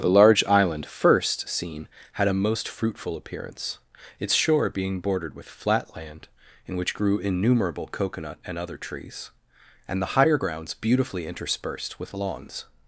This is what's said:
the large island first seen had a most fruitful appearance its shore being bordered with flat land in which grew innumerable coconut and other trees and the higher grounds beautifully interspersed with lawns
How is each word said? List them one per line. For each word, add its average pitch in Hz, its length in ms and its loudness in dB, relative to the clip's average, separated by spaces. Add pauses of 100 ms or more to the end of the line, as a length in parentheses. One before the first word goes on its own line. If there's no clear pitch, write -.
the 90 80 2
large 104 360 8
island 92 420 2
first - 600 0
seen 78 400 -8 (260)
had 101 140 0
a 95 60 2
most 104 340 0
fruitful 107 480 -4
appearance - 640 -10 (420)
its 104 140 -2
shore 147 340 2
being 95 320 -2
bordered 87 360 -2
with 78 100 -16
flat - 500 0
land 80 320 -12 (380)
in 92 100 -6
which 90 200 -2
grew 101 240 2
innumerable 92 640 2
coconut 82 580 -4
and 85 140 -8
other 85 200 -6
trees - 520 -12 (580)
and 95 140 0
the - 160 0
higher 147 220 6
grounds 80 360 -4
beautifully 110 540 0
interspersed - 720 -6
with - 140 -8
lawns 92 540 -6 (200)